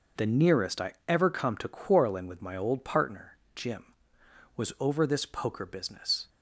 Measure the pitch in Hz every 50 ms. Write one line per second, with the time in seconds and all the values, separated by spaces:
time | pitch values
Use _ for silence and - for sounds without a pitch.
0 | _ _ _ - 110 107 113 135 160 175 165 123 95 87 - - 92 92 - _
1 | _ - 165 165 185 180 - - - 127 107 - - - - - - - 196 180
2 | 135 110 95 92 90 90 90 87 95 90 92 92 95 113 135 131 - - - 156
3 | 147 127 104 - - - - _ _ _ _ - - 123 110 92 - _ _ _
4 | _ _ _ _ _ _ - - - _ _ - 110 - - _ 131 139 143 151
5 | 160 135 143 135 - - - - - 117 - - 98 90 - 95 90 - 98 92
6 | - - - - - _ _ _